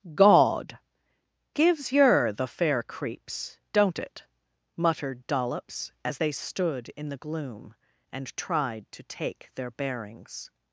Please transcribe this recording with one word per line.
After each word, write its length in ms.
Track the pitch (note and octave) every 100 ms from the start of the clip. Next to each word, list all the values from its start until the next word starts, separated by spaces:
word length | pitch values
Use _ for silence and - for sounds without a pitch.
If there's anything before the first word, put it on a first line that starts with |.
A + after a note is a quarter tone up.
| F3+
"Gawd! 640 | D3 G3+ F3 B2 D#2 - - _ _ _ _ _ _ _
gives 380 | - E4+ D#4 C4+
yer 400 | C#4 C4+ E3 A#2+
the 160 | G#2 B2+
fair 340 | - E3 C3
creeps, 760 | - - C3 A2+ - - - - _
don't 280 | G#3 G3+ -
it?" 240 | - - _ _ _ _ _
muttered 520 | - E3 D#3+ C#3 B2+ -
Dollops 640 | C#3 B2 D3+ - - - _
as 160 | - C3+
they 140 | D#3
stood 580 | C#3+ - - F3 C3+ A#2
in 180 | - D3+
the 80 |
gloom 600 | C#3 D3+ D#3+ C#3 G#2+ - - _ _ _
and 240 | C3+ C3+ -
tried 540 | - E3 C3 A2+ -
to 100 | -
take 460 | C3 - D3+ - -
their 160 | - B2
bearings. 800 | - C#3 B2 G#2 G#2+ - - - _ _